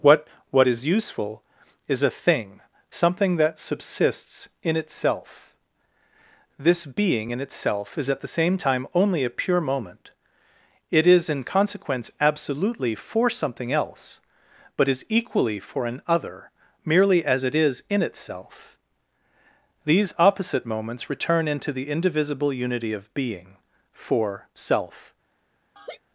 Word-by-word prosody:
What 150 Hz, +1 st, +7 dB, 0.2 s
what 130 Hz, -1 st, +5 dB
is 125 Hz, +3 st, 0 dB
useful 110 Hz, -, -1 dB, 0.5 s
is -, -, +1 dB
a -, -, +4 dB
thing, 100 Hz, -3 st, 0 dB, 0.3 s
something 180 Hz, +1 st, +2 dB
that 155 Hz, 0 st, +1 dB
subsists -, -, 0 dB, 0.2 s
in 160 Hz, -1 st, 0 dB
itself; 155 Hz, -1 st, -2 dB, 1.1 s
this 170 Hz, +3 st, +3 dB
being 125 Hz, -, -1 dB
in 120 Hz, +2 st, -4 dB
itself 100 Hz, -5 st, -3 dB
is 140 Hz, -2 st, -2 dB
at 140 Hz, -, -1 dB
the -, -, -7 dB
same 170 Hz, +3 st, +2 dB
time 130 Hz, -5 st, 0 dB
only 180 Hz, -6 st, +2 dB
a 120 Hz, -, -2 dB
pure 180 Hz, +8 st, 0 dB
moment: 130 Hz, -, -5 dB, 0.8 s
it 155 Hz, +1 st, +5 dB
is 180 Hz, -2 st, +7 dB
in 140 Hz, -3 st, -2 dB
consequence 150 Hz, -, -1 dB
absolutely 150 Hz, -, +1 dB
for 230 Hz, -, 0 dB
something 130 Hz, -, -2 dB
else, 150 Hz, -, -3 dB, 0.6 s
but 140 Hz, -, +3 dB
is 130 Hz, -1 st, +1 dB
equally 220 Hz, -, 0 dB
for 100 Hz, +5 st, -6 dB
an 120 Hz, +3 st, -5 dB
other 170 Hz, -1 st, -2 dB, 0.3 s
merely 180 Hz, +1 st, +4 dB
as 130 Hz, +1 st, +2 dB
it 130 Hz, +4 st, -1 dB
is 150 Hz, -5 st, +2 dB
in 205 Hz, -1 st, +2 dB
itself: -, -, -6 dB, 1.1 s
these 180 Hz, +6 st, +3 dB
opposite 195 Hz, -1 st, +3 dB
moments 115 Hz, +3 st, -6 dB
return 165 Hz, +2 st, +1 dB
into 145 Hz, 0 st, -2 dB
the 130 Hz, +2 st, -6 dB
indivisible 150 Hz, -3 st, 0 dB
unity 125 Hz, -3 st, -3 dB
of 105 Hz, 0 st, -9 dB
being 95 Hz, -8 st, -6 dB, 0.4 s
for 100 Hz, -3 st, -3 dB
self. -, -, -1 dB
145 Hz, 130 wpm, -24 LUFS, 125-170 Hz, 1.1 s, What